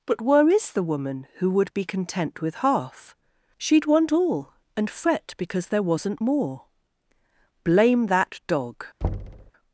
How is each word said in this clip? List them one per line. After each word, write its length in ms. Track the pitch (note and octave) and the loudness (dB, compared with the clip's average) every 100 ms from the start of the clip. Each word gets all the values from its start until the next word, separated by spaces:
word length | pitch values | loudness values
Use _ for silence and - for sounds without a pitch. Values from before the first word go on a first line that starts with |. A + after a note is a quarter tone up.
But 160 | - - | -4 -2
where 280 | A3+ C#4+ D4+ | 4 4 6
is 220 | G#4 - | 2 0
the 120 | G#3 | -4
woman 440 | E3 D3 C3+ C3+ C3+ | -2 -2 -4 -8 -12
who 160 | - F#3 | -4 0
would 220 | F#3+ G3 | 0 0
be 120 | G3+ | -4
content 560 | F#3 F#3+ F3+ F#3+ D3+ - | -4 -6 -4 -4 -4 -4
with 140 | D#3+ | -8
half? 600 | - C4+ A#3 C3 - - _ _ _ _ _ | 0 0 0 -4 -16 -20 _ _ _ _ _
She'd 280 | - D#4 | 2 2
want 260 | D4+ D#4 D#4+ | 4 2 4
all 420 | D#4 F4+ E3 C#3 _ _ | 2 0 -2 -6 _ _
and 140 | - G#3+ | -6 -6
fret 460 | - E4+ D4+ - - | -2 -2 -2 -4 -12
because 300 | F3 F3+ - | -6 -6 -2
there 160 | G#3 | -2
wasn't 400 | F#3 D#3+ G3 G#3 | 0 -2 -2 -4
more. 460 | A3+ C#4+ D#3+ C3 _ _ _ _ _ _ _ _ _ _ | -2 -2 -2 -8 _ _ _ _ _ _ _ _ _ _
Blame 420 | - F3 A#3 B3 A3 | 2 4 4 4 2
that 320 | F#3 - - - | 0 0 -8 -4
dog!" 380 | D#3 A#2+ - - _ - - - - - _ _ | -4 -4 -12 -20 _ -6 -4 -12 -18 -20 _ _